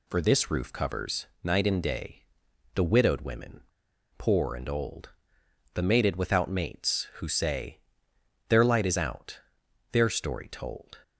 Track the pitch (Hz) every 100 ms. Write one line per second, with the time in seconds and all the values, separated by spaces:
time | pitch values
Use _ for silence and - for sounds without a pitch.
0 | _ 90 85 131 - 73 58 - 67 53
1 | 53 - - _ 90 92 98 95 73 60
2 | - - _ _ _ _ _ - 85 113
3 | 113 67 67 60 - - _ _ _ _
4 | _ _ - 95 67 60 65 71 69 -
5 | - _ _ _ _ _ _ - 90 120
6 | 107 90 92 95 78 95 73 - - -
7 | - - 82 - 80 69 57 - _ _
8 | _ _ _ _ _ 113 120 120 95 90
9 | 73 - - - _ _ _ _ _ 117
10 | 113 - 76 57 - - 64 53 - -
11 | _